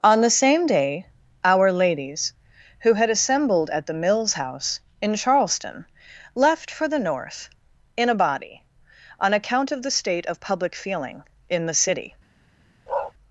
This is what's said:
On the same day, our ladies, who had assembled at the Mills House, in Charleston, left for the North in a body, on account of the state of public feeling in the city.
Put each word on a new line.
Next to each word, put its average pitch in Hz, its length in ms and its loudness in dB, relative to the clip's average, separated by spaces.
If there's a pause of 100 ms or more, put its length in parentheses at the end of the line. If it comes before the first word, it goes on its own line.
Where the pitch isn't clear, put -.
On 214 180 6
the 233 100 4
same 302 340 4
day, 156 400 0 (380)
our 190 280 6
ladies, 160 640 -2 (460)
who 226 160 4
had 226 160 2
assembled 220 580 2
at 151 160 -4
the 165 80 -8
Mills 202 400 0
House, 135 460 -8 (200)
in 208 160 -2
Charleston, 247 680 0 (480)
left 302 380 0
for 311 180 -4
the 294 100 -2
North 160 520 -6 (480)
in 240 100 2
a 233 60 2
body, 165 500 -2 (560)
on 196 140 2
account 247 380 -2
of 262 100 -6
the 269 80 -6
state 175 360 -2
of 170 160 -8
public 180 360 -4
feeling 165 480 -8 (260)
in 170 160 -2
the 160 80 -4
city. - 400 -2 (1160)